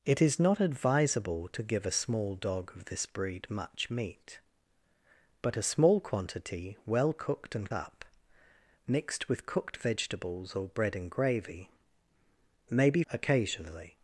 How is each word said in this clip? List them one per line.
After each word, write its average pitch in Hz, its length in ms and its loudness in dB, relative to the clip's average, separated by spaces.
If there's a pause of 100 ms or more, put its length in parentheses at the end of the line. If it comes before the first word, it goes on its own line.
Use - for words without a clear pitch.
It 139 160 4
is 156 180 6
not 185 200 4
advisable 127 880 2
to - 120 -8
give 107 240 -2
a 92 60 0
small 107 440 0
dog 92 400 -4
of 92 100 -16
this - 200 -6
breed 95 440 -6
much - 400 -6
meat; 113 500 -8 (1000)
but 120 160 -2
a 107 60 -2
small 180 360 6
quantity, 92 840 -6
well 127 280 2
cooked - 420 -6
and 104 160 -4
up, - 320 -8 (840)
mixed - 420 -2
with - 180 -2
cooked - 300 -4
vegetables 92 800 -4
or 95 120 -2
bread 101 280 0
and 92 140 -6
gravy, 113 600 -2 (1000)
may 135 220 6
be 170 200 2
occasionally. 87 840 -2 (100)